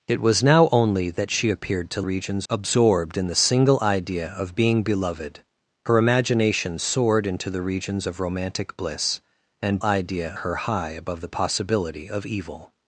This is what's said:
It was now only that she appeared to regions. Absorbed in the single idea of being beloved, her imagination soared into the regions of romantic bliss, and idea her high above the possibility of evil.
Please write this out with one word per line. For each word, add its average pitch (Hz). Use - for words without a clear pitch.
It -
was 113
now 156
only 104
that 98
she -
appeared 92
to 104
regions. 95
Absorbed 101
in 92
the 85
single 131
idea 92
of 92
being 113
beloved, 90
her 117
imagination 113
soared 110
into 92
the 92
regions 95
of 90
romantic 92
bliss, -
and 101
idea 92
her 87
high 87
above 82
the 85
possibility 90
of 104
evil. 82